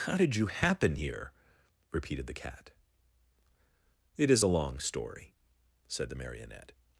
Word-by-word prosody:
"How 185 - 0
did 175 - +4
you 110 0 +2
happen 170 - +2
here?" 75 0 -7 0.6
repeated 70 -4 -5
the - - -10
Cat. - - -12 1.4
"It 145 -2 +3
is 125 -5 +8
a 100 - +6
long 75 -7 0
story," 70 - -6 0.5
said - - -4
the - - -10
Marionette. 60 -2 -13
90 Hz, 135 wpm, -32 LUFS, -, 1.4 s, is